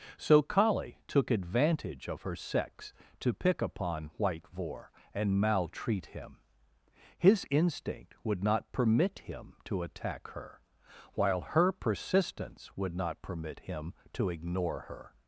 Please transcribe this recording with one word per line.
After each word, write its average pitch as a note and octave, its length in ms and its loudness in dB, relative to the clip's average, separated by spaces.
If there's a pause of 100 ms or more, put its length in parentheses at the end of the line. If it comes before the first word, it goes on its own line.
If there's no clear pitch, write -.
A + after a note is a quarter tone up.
(180)
So D3+ 240 8
Collie C#3+ 680 0
took C3+ 240 4
advantage G2+ 760 0
of D#2 140 -6
her - 120 -4
sex - 580 -4 (260)
to B2 140 0
pick F3+ 300 -2
upon E2+ 560 -4
White F#2 320 -2
Vor D#2 420 -8 (220)
and G2+ 280 0
maltreat G#2 680 0
him. - 340 -14 (760)
His F#3+ 340 6
instinct C#3+ 640 -2 (100)
would G2+ 200 0
not G#2+ 280 2
permit B2 480 2
him - 440 -12
to F#2 180 -2
attack - 460 -8
her, - 320 -14 (540)
while G2 260 2
her F3 320 2
persistence - 1040 -2
would F#2 180 -2
not F2 280 -2
permit D#2+ 380 -6
him E2 320 -6 (200)
to G#2 160 0
ignore E2+ 540 -2
her. - 320 -14 (120)